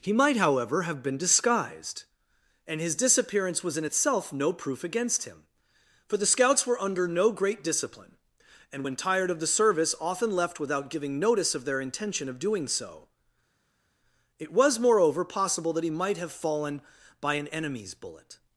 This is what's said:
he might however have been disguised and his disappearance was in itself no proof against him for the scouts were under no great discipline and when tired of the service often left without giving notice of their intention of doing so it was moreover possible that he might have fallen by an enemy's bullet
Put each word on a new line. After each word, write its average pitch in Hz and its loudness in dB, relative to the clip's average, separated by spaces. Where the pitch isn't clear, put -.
he 185 -4
might 269 4
however 147 2
have 156 -6
been 135 -2
disguised 175 0
and 156 -6
his 165 -2
disappearance 202 0
was 160 -4
in 160 -4
itself 202 0
no 143 0
proof 143 -6
against 226 -2
him 82 -18
for - -2
the 202 0
scouts 254 4
were 247 0
under 190 0
no 180 4
great 196 -2
discipline 117 -6
and 139 -8
when 135 -4
tired 185 0
of 165 -2
the 160 -2
service 175 2
often 185 -2
left 175 0
without 143 -4
giving 143 -4
notice 202 2
of 127 -6
their 135 -2
intention 139 -6
of 127 -10
doing 180 -2
so 87 -8
it 156 -12
was 247 4
moreover 180 4
possible 175 -2
that 165 0
he 170 -2
might 175 -2
have 165 -8
fallen 151 -4
by 143 0
an 147 -4
enemy's 143 -8
bullet - -18